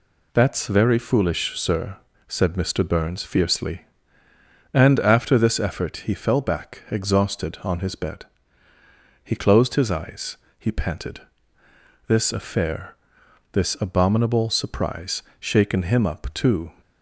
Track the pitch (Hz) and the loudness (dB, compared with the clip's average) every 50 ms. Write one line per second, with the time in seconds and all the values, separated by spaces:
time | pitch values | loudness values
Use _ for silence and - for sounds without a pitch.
0 | _ _ _ _ _ _ _ 120 123 - - - - - 101 101 110 123 120 120 | _ _ _ _ _ _ _ 2 2 2 0 -4 -6 0 2 4 4 4 2 2
1 | - - - 110 95 87 82 - - - - - - - 85 82 87 90 95 - | 0 2 2 2 4 2 0 -2 -4 -6 -8 -6 -2 0 0 -2 -2 -8 -12 -16
2 | _ _ _ _ _ _ - - 98 85 85 90 82 - - - 92 - 85 82 | _ _ _ _ _ _ -2 0 0 0 2 -2 -4 -2 0 -2 0 0 0 0
3 | 80 82 90 90 - - - 101 87 80 - - - 82 82 - _ _ _ _ | 0 -2 -6 -8 -12 -2 0 0 0 0 -2 -4 -4 -8 -8 -10 _ _ _ _
4 | _ _ _ _ _ _ _ _ _ _ _ _ _ _ - 135 127 139 139 - | _ _ _ _ _ _ _ _ _ _ _ _ _ _ 2 4 6 6 6 4
5 | - 104 113 120 - - 139 117 113 117 - - 101 92 - - 90 80 - - | 4 4 4 4 4 2 4 4 4 2 2 0 -4 -4 -2 -4 -6 -6 -6 -8
6 | - - 98 - - 113 117 143 131 - 82 73 - _ - - - - - 104 | -6 -6 -6 -2 0 0 0 0 0 -2 -4 -4 -6 _ -20 -20 -10 -6 -6 -6
7 | 95 98 98 98 101 101 - - - 82 - - - 101 87 85 92 95 - _ | -2 0 2 2 2 0 -4 -6 -8 -8 -8 -6 -4 -4 -4 -2 -4 -6 -6 _
8 | 87 78 78 - - _ _ _ _ _ _ _ _ _ _ _ _ _ _ _ | -8 -8 -8 -12 -18 _ _ _ _ _ _ _ _ _ _ _ _ _ _ _
9 | _ _ _ _ _ - 113 - - 107 101 113 127 - - 147 131 104 90 78 | _ _ _ _ _ -6 -6 0 4 6 6 6 6 4 2 0 0 0 -2 -6
10 | 82 - - - - - - _ _ _ _ _ - 113 107 - - 110 78 - | -6 -10 -14 -12 -12 -12 -12 _ _ _ _ _ -6 -2 -2 -2 -2 -2 -4 -6
11 | - - - - - _ _ _ _ _ _ _ _ _ _ _ _ _ _ _ | -8 -12 -12 -12 -20 _ _ _ _ _ _ _ _ _ _ _ _ _ _ _
12 | _ - 113 110 - - 110 107 - - - 113 87 80 78 - 90 - - _ | _ 2 2 2 2 -2 -4 -6 -10 -4 -2 -2 -2 -2 -4 -6 -10 -16 -20 _
13 | _ _ _ _ _ _ _ _ _ _ - 101 90 - - - 107 95 - 95 | _ _ _ _ _ _ _ _ _ _ -2 -2 -2 -2 -2 -6 -6 -2 2 2
14 | 90 95 104 113 117 113 120 117 113 110 - - - - - - - - - 82 | 2 4 2 2 0 2 0 0 0 0 -2 -2 -2 -4 -4 -4 -4 -4 -4 -10
15 | 87 92 - - _ _ _ _ - - - 110 104 - - 95 90 85 120 123 | -10 -10 -10 -10 _ _ _ _ -10 2 2 2 2 4 0 -2 0 0 0 2
16 | 110 80 78 - - 73 - - - 131 107 80 82 80 _ _ _ _ _ _ | 2 0 -4 -6 -10 -10 -6 0 0 0 0 0 -4 -10 _ _ _ _ _ _